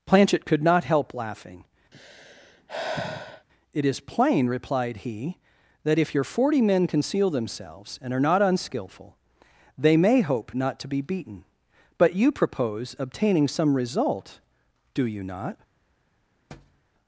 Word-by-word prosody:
Planchet 195 0 +5
could 155 -2 +1
not 175 +1 +5
help 150 -4 +1
laughing. 105 -7 -10 2.1
"It 145 -2 -2
is 135 -2 0
plain," 140 - +2
replied 125 0 -3
he, 130 +8 -8 0.5
"that 155 +1 +3
if 155 - +1
your 140 -2 +1
forty 275 +3 +2
men 190 -5 +4
conceal 190 +6 0
themselves, 110 -5 -7
and 125 -1 -7
are 130 - 0
not 175 +8 +4
unskillful, 135 - -3 0.6
they 155 +1 +6
may 220 +10 +6
hope 115 - -3
not 130 +1 -3
to 135 - -9
be 140 0 -2
beaten: 140 - -8 0.5
but 175 +1 +4
you 270 +8 +4
propose 120 - -3
obtaining 150 +4 +1
some 145 0 +1
result, 125 -2 -2 0.5
do 135 - 0
you 105 -4 -6
not?" 95 -1 -8
145 Hz, 130 wpm, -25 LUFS, 125-180 Hz, 2.1 s, they